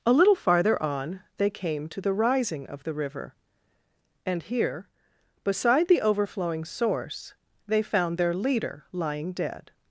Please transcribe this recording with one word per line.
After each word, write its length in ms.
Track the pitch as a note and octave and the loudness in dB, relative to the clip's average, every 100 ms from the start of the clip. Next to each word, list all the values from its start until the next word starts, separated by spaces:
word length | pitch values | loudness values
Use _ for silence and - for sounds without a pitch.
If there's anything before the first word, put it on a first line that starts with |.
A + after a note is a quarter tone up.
A 80 | - | 4
little 220 | C4 G4 | 6 6
farther 460 | G4 - F3 F#3 - | 6 4 4 4 0
on 400 | D3+ C#3 C#3 F#3 _ - | -2 -2 -6 -8 _ -2
they 120 | G3+ | -2
came 380 | G3+ E3+ D3+ D#3 | -2 -4 -4 -6
to 120 | - | -4
the 120 | G3 | -2
rising 540 | G3 A3+ C4 A#3+ D3 - | 0 2 2 -2 -6 -8
of 160 | C#3 | -10
the 100 | - | -6
river 420 | D3+ C#3+ C#3 B2+ _ _ _ _ _ _ _ _ _ | -4 -4 -6 -10 _ _ _ _ _ _ _ _ _
and 180 | - F3+ | -4 -4
here, 440 | - B3 D#3 C#3 - _ _ _ _ _ | -4 -2 -2 -4 -14 _ _ _ _ _
beside 440 | - G3 A#3+ C4+ F4 | -4 0 2 4 4
the 140 | E4+ | 4
overflowing 640 | G#3+ G3+ G#3 - F3 D#3+ | 4 0 -2 -2 -4 -4
Source, 680 | D#3+ - A#3 C#3 D3 - - - _ _ - | -6 -2 0 0 -4 -12 -16 -20 _ _ -2
they 140 | G#3+ | -2
found 360 | G#3+ G3 F3 E3+ | 2 0 0 0
their 160 | F3 | 0
leader 520 | F3+ B3 B3 - - _ | 0 0 -2 -2 -8 _
lying 400 | F3+ D#3+ D3 E3+ | -6 -4 -4 -6
dead." 400 | F#3 D3+ - - _ _ | -4 -4 -6 -16 _ _